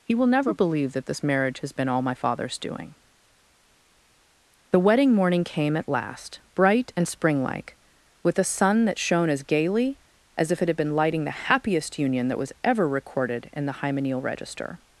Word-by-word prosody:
He 230 Hz, -, 0 dB
will 255 Hz, +2 st, +3 dB
never 260 Hz, +1 st, +3 dB
believe 155 Hz, -, 0 dB
that 130 Hz, 0 st, -5 dB
this -, -, -6 dB
marriage 135 Hz, -3 st, 0 dB
has 145 Hz, -, -8 dB
been 135 Hz, -1 st, -2 dB
all 125 Hz, 0 st, 0 dB
my 130 Hz, -1 st, -2 dB
father's -, -, -3 dB
doing." -, -, -10 dB, 1.8 s
The 185 Hz, -, +6 dB
wedding 235 Hz, +7 st, +6 dB
morning 180 Hz, -4 st, +3 dB
came 150 Hz, -2 st, -1 dB
at 160 Hz, -, -4 dB
last, -, -, -5 dB, 0.2 s
bright 200 Hz, +7 st, +4 dB
and 175 Hz, -1 st, +1 dB
spring 150 Hz, -5 st, 0 dB
like, -, -, -7 dB, 0.5 s
with 175 Hz, +2 st, +1 dB
a -, -, +5 dB
sun 200 Hz, +5 st, +3 dB
that 190 Hz, -, -1 dB
shone 170 Hz, -3 st, +2 dB
as 140 Hz, -2 st, -1 dB
gaily 195 Hz, -, +1 dB, 0.4 s
as 165 Hz, -1 st, +1 dB
if 175 Hz, -, -1 dB
it 180 Hz, -, +1 dB
had 165 Hz, -, 0 dB
been 150 Hz, -2 st, -1 dB
lighting 155 Hz, 0 st, +1 dB
the -, -, -4 dB
happiest 215 Hz, -, 0 dB
union 130 Hz, -3 st, 0 dB
that -, -, -2 dB
was 135 Hz, -, -6 dB
ever 225 Hz, -8 st, +3 dB
recorded 135 Hz, -3 st, -4 dB
in 145 Hz, -1 st, -5 dB
the 140 Hz, -, -4 dB
hymeneal 135 Hz, -1 st, -3 dB
register. -, -, -8 dB
160 Hz, 190 wpm, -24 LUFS, 135-190 Hz, 1.8 s, The